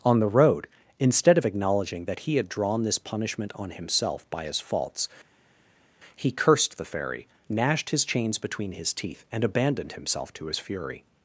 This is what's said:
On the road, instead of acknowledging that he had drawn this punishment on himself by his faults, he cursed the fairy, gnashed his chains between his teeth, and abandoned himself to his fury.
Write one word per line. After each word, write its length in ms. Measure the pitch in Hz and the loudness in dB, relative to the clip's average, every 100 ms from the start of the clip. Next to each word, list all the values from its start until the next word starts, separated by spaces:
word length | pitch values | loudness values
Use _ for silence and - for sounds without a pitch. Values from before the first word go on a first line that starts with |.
On 160 | 123 117 | 6 4
the 80 | 107 | 6
road, 380 | 113 151 73 - _ _ _ | 6 6 4 -4 _ _ _
instead 400 | 131 - 175 170 | 2 6 6 6
of 80 | |
acknowledging 600 | 120 98 98 101 92 87 | 4 0 2 2 0 -6
that 160 | 87 90 | -6 -6
he 160 | - 143 | -2 -2
had 120 | 92 | -2
drawn 360 | - 101 113 | -2 0 0
this 120 | 110 - | 0 -2
punishment 540 | - 107 110 - 104 | -4 -4 -4 -4 -8
on 160 | - 95 | -8 -10
himself 580 | 85 85 - 104 69 _ | -10 -4 -2 0 -4 _
by 140 | 82 | -8
his 140 | 78 - | -6 -8
faults, 480 | - 95 - - - - - _ _ _ _ _ _ _ - - | -2 -2 -2 -6 -8 -10 -20 _ _ _ _ _ _ _ -20 -4
he 140 | 139 | -4
cursed 480 | - - 151 - - | 2 4 6 2 -4
the 80 | 78 | -8
fairy, 400 | 82 67 64 - _ _ | -6 -6 -8 -12 _ _
gnashed 400 | 110 127 156 - | 0 0 0 -2
his 120 | 151 | -2
chains 360 | - 127 113 107 | -2 -2 -2 -4
between 340 | - - 101 | -6 -6 -8
his 220 | 82 82 | -6 -8
teeth, 320 | - 92 71 _ | -6 -10 -10 _
and 140 | 113 | -2
abandoned 480 | 113 120 135 113 78 | 0 2 0 -2 -6
himself 400 | - - - 65 | -10 -6 -6 -6
to 120 | - 78 | -10 -8
his 120 | - | -8
fury. 460 | - 98 73 62 _ _ | -6 -6 -6 -10 _ _